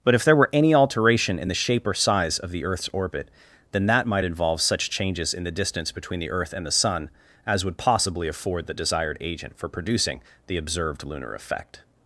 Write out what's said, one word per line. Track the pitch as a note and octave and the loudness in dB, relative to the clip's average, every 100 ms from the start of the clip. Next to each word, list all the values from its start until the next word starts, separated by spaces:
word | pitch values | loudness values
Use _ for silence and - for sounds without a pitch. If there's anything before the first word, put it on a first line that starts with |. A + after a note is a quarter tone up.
But | - | 4
if | A#2+ | 4
there | D#3 | 6
were | D3+ C3+ | 6 6
any | D3 D#3+ | 4 6
alteration | D#3 C3+ A#2 A2+ A#2 - F2 | 6 6 4 4 4 2 -2
in | E2+ | -2
the | |
shape | F2 - B2 - | -2 0 0 0
or | |
size | F#2 - G2+ E2 - | 0 2 2 2 -2
of | F2 | -6
the | F2 | -6
earth's | D#2+ F#2 - | -4 -4 -4
orbit, | F#2+ F#2 C#2+ - _ - - _ | -4 -4 -4 -10 _ -20 -20 _
then | G2+ G2+ | 0 4
that | A#2+ A#2+ | 4 4
might | G2 | 0
involve | F#2 E2 E2 E2 | 0 0 0 2
such | - F2+ - | 0 0 -2
changes | - F#2+ E2+ D#2+ | -2 -2 -2 -4
in | F2+ | -4
the | F2 | -4
distance | E2+ F#2+ F2 D#2+ | -2 -2 -2 -6
between | - - F2+ | -10 -8 -6
the | E2 | -4
earth | F#2 E2+ | -4 -4
and | F#2 | -6
the | F2 | -2
sun | - A2+ F2 D2 _ _ _ - | 0 2 0 -6 _ _ _ -2
as | G2+ | 0
would | F#2 E2 | 0 0
possibly | - A2+ G2 E2+ E2 | 2 2 2 -2 -4
afford | D#2 G2 F2 D#2+ | -4 -4 -4 -6
the | |
desired | - E2 E2 D#2+ C#2+ | -4 -2 0 -2 -4
agent | E2 E2+ - - | -6 -8 -10 -10
for | E2 | -8
producing | - F2+ A2+ - C2 - _ - | -6 -2 0 0 -4 -14 _ -6
the | F2 | -6
observed | D#2 E2+ D#2+ C#2+ | -4 -4 -4 -6
lunar | C#2+ D2 A#1+ | -10 -10 -10
effect. | G1+ - - - - _ _ | -12 -6 -8 -8 -20 _ _